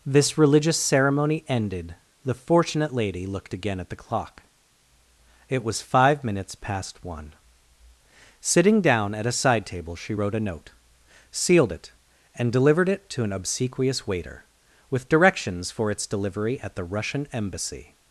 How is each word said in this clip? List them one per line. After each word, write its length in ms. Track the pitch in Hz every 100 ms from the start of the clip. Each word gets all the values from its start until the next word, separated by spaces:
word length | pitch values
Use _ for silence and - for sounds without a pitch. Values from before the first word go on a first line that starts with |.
This 300 | 143 139 139
religious 420 | - 151 151 156 156
ceremony 640 | - 139 135 143 151 156 -
ended, 460 | 123 104 92 85 85 _ _
the 80 | 127
fortunate 580 | 120 - 170 165 156 151
lady 360 | 127 104 90 95
looked 260 | 98 -
again 260 | 95 104 92
at 120 | 87
the 40 |
clock. 460 | - - 110 82 - _ _ _ _ _ _ _ _ _ _ _
It 160 | 135
was 200 | 113 101
five 400 | - 131 135 147
minutes 320 | 123 101 95
past 500 | - - 98 - -
one. 300 | 90 82 76 - _ _ _ _ - _ _ _ - _
Sitting 420 | - 175 180 220
down 320 | 165 117 101
at 140 | 107 113
a 40 |
side 320 | 123 139 113
table 320 | 95 90 82
she 200 | 85 -
wrote 220 | 104 104
a 60 | 110
note, 300 | 107 80 - _ _ _ _ - _
sealed 400 | - - 175 120
it, 220 | 80 - _ _ _ _
and 180 | - 120
delivered 360 | 123 139 156 185
it 200 | 196 _
to 140 | -
an 100 | 107
obsequious 760 | 98 87 - 127 127 131 131 -
waiter, 380 | 92 69 64 _ _ _ _ _
with 180 | 131 -
directions 640 | 160 185 - - 90 90
for 180 | - 107
its 160 | 104
delivery 560 | - 104 101 101 107 135
at 140 | 110
the 80 | -
Russian 440 | 87 101 107 139 143
Embassy. 640 | 127 101 - - 67 60 _ _